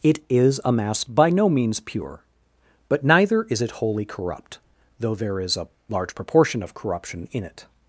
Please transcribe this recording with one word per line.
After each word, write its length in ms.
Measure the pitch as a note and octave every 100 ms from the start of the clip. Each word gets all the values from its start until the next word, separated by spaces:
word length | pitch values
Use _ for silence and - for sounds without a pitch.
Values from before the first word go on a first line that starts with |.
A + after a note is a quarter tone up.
It 200 | D3+ D3+ _
is 300 | B2 C3 C3+
a 60 | B2+
mass 320 | A#2 G#2 A2
by 260 | - A#2 E3
no 180 | F3+ G#3
means 320 | C#3+ A#2 G#2+
pure; 440 | - A2 C#2 - _ _ _ _ _ _ _
but 140 | D3
neither 400 | C#3 E3+ G3 A3
is 180 | A3+ A2
it 160 | A#2 -
wholly 260 | A2+ G#2+
corrupt, 540 | G#2 - F2+ D#2 _ - _ _ _ _
though 140 | A2+
there 260 | G#2 G#2+ G2
is 160 | F#2
a 120 | F2+ E2+ _ -
large 260 | G2 F#2
proportion 480 | - G2 D#3+ D3+ A#2+
of 120 | F2+
corruption 540 | - G#2+ F2 - F2 F2
in 120 | B2+
it. 220 | F2+ - - _